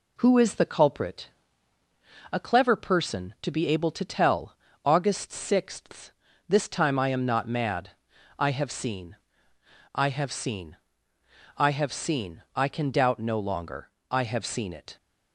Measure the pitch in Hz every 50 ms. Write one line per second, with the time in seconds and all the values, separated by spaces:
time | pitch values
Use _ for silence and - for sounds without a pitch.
0 | _ _ _ - - 247 254 247 240 208 - - 170 - - - 156 143 - -
1 | 98 87 - - - - _ _ _ _ _ _ _ _ _ _ _ _ _ _
2 | _ _ - - - - - - - - - 247 262 247 220 - - - 190 175
3 | - - - 95 92 92 - _ - 175 143 156 170 139 156 156 160 165 - -
4 | 185 - - - 180 143 107 82 69 - _ _ _ _ _ _ _ 139 156 180
5 | 170 208 196 - - _ - - - - - 113 - - - - _ - - -
6 | - - _ _ _ _ _ _ _ - 175 214 - - - - 165 143 139 135
7 | 131 135 131 131 127 127 117 113 - 123 120 120 120 107 95 87 90 - _ _
8 | _ _ _ - - - - - 143 143 135 135 147 123 - - - 120 104 92
9 | 90 85 98 _ _ _ _ _ _ _ _ _ _ _ - - - _ - -
10 | 139 143 127 139 143 131 - - - 135 110 95 87 78 78 _ _ _ _ _
11 | _ _ _ _ _ _ _ - - - _ - - 147 143 135 151 131 - -
12 | - - 160 131 104 87 82 - _ _ _ 127 135 139 - - 151 139 120 147
13 | 131 127 123 - 110 117 113 110 101 98 95 87 85 80 - 73 - _ _ _
14 | _ _ - 131 127 104 120 113 - - - 127 110 92 85 73 _ - - _
15 | _ _ _ _ _ _